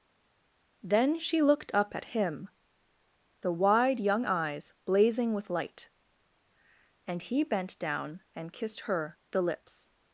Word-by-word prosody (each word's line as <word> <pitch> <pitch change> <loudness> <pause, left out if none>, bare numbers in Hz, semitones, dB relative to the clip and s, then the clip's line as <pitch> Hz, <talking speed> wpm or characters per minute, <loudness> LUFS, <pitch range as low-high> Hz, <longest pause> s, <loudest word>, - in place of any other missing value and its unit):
Then 255 +10 +3
she 330 -1 +1
looked 290 +1 +3
up 205 0 +2
at - - -6
him, 190 -2 -2 0.9
the 180 - 0
wide, 225 +8 +4
young 205 +4 +1
eyes 160 -6 -1
blazing 225 +4 +4
with 200 -1 -5
light. 170 -2 -4 1.2
And 175 -1 -5
he 255 - 0
bent 195 -9 -3
down 155 +1 -4
and 165 +1 -9
kissed 220 0 -2
her 170 -7 -3
the 190 - +1
lips. 170 -2 -3
200 Hz, 130 wpm, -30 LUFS, 175-235 Hz, 1.2 s, wide